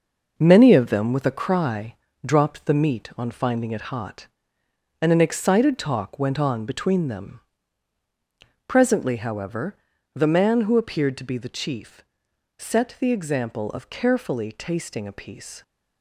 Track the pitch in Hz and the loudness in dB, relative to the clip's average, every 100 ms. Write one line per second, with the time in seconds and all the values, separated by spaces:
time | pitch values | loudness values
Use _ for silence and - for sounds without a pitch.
0 | _ _ _ _ 160 190 254 156 120 104 | _ _ _ _ 8 10 10 8 6 0
1 | 110 135 135 - - 185 147 107 113 _ | 0 -2 -2 -4 -2 -2 -2 -4 -10 _
2 | _ _ 127 147 151 - - 147 151 113 | _ _ 0 2 2 -2 -2 0 0 -2
3 | - - 120 - 123 117 113 107 - 131 | -10 -8 -8 -4 -4 -2 -6 -8 -8 -10
4 | 101 - - _ _ _ _ _ _ _ | -10 -14 -20 _ _ _ _ _ _ _
5 | 165 165 165 - - 196 285 262 143 117 | 2 2 2 0 2 4 2 -2 -4 -4
6 | 98 - 135 135 143 117 110 - 190 190 | -6 -4 -4 0 -2 -2 -6 -6 -2 0
7 | 151 101 95 123 _ _ _ _ _ _ | -2 -6 -12 -20 _ _ _ _ _ _
8 | _ _ _ _ _ _ - 262 247 190 | _ _ _ _ _ _ 0 2 2 0
9 | 127 117 113 107 98 110 165 - _ _ | -2 -6 -6 -6 -8 -8 -8 -12 _ _
10 | _ - 156 170 208 233 208 233 220 - | _ -2 2 4 4 2 2 0 0 -4
11 | 139 131 131 123 123 - - 117 87 - | -4 -4 -8 -8 -8 -10 -8 -8 -12 -20
12 | _ _ _ _ _ _ - 226 247 - | _ _ _ _ _ _ -2 -2 -2 -4
13 | 247 240 151 139 117 117 107 - - - | -2 -2 -2 -4 -4 -6 -8 -8 -14 -4
14 | 247 254 - 127 110 - - 170 - 117 | 0 0 -2 -6 -6 -10 -6 -6 -6 -10
15 | 104 - - - - - _ _ _ _ | -10 -12 -16 -18 -18 -20 _ _ _ _